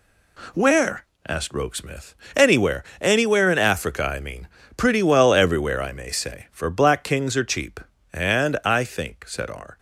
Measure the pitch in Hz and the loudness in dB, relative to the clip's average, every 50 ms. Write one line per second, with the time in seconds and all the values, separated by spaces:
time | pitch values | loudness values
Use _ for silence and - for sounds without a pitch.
0 | _ _ _ _ _ _ _ - - - - 165 226 269 302 320 269 - - - | _ _ _ _ _ _ _ -20 -20 -8 -2 2 4 4 4 4 2 0 -4 -8
1 | _ _ _ _ _ - 76 80 - - - 71 69 64 - - - - - - | _ _ _ _ _ -8 -6 -6 -6 -6 -6 -6 -6 -6 -8 -12 -12 -12 -18 -18
2 | - - _ _ - - - - 277 254 180 120 101 82 67 67 - - - - | -20 -20 _ _ -20 -6 2 4 4 6 6 4 4 2 0 -2 -8 -16 -14 -4
3 | - 180 208 220 233 214 208 202 196 185 170 139 104 107 98 - - - 76 - | 0 0 2 2 2 2 2 2 4 2 2 2 2 2 2 0 -2 -6 -4 -4
4 | 73 69 69 69 71 71 64 65 65 - _ _ - _ - - - 254 226 214 | -4 -4 -6 -8 -10 -12 -12 -14 -16 -20 _ _ -20 _ -6 -2 0 0 0 2
5 | 196 160 147 135 127 123 104 98 98 87 85 76 73 71 67 65 65 67 64 65 | 2 4 6 6 6 6 6 6 4 4 2 0 -2 -2 -4 -4 -6 -8 -8 -12
6 | 62 64 - - - 65 60 - - _ _ - 82 82 87 - 143 147 147 - | -12 -8 -8 -8 -8 -8 -12 -14 -20 _ _ -8 -8 -6 0 2 4 4 4 2
7 | _ - 156 135 139 135 117 135 120 - - 90 67 53 _ - - _ _ _ | _ -4 -4 -2 -2 -2 -4 -4 -4 -4 -6 -6 -8 -10 _ -18 -20 _ _ _
8 | _ _ - 80 87 95 107 123 139 151 143 - - 104 113 120 127 - - - | _ _ -8 -4 -2 -2 0 0 0 -2 -4 -2 -2 0 0 0 -2 -4 -6 -8
9 | 80 62 57 _ - - - - - - 50 50 - - - _ | -8 -8 -10 _ -18 -12 -10 -10 -10 -10 -10 -16 -16 -18 -20 _